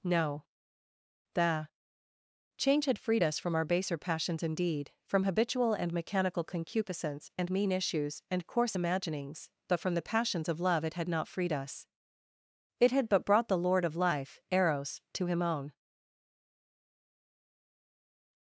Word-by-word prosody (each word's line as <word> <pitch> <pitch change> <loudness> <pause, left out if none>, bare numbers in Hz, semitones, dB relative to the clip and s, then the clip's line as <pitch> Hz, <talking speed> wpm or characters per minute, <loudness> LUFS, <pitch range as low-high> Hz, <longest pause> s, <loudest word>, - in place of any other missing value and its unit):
No! 160 -5 0 0.9
the 160 -3 +2 0.9
Change 285 +2 +4
had 260 -3 +1
freed 225 -5 +2
us 155 -4 +2
from 175 -2 -2
our 160 0 +2
baser 175 +1 +1
passions 165 0 -2
indeed, 160 -3 -1
from 195 -1 +2
habitual 230 +4 +2
and 175 -4 -2
mechanical 175 0 0
concupiscence 165 -4 -4
and 180 -1 -1
mean 195 +1 +1
issues 155 -6 -1
and 180 -2 -2
coarse 240 -3 +1
imaginings, 170 -5 -3 0.2
but 180 -2 +2
from 180 +1 -1
the 170 - 0
passions 225 -8 0
of 165 0 -1
love 175 -3 +2
it 160 - -2
had 175 0 -4
not 165 -2 -1
freed 175 -3 -2
us. 140 -1 -5 0.9
It 245 +1 +7
had 265 -3 +2
but 195 -2 +4
brought 215 +3 +5
the 190 -3 +3
lord 180 0 +3
of 165 -1 -2
life, 170 -7 0
Eros, 160 -7 +1
to 180 - -1
him 175 0 0
own. 150 -4 -2
175 Hz, 145 wpm, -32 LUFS, 160-190 Hz, 0.9 s, It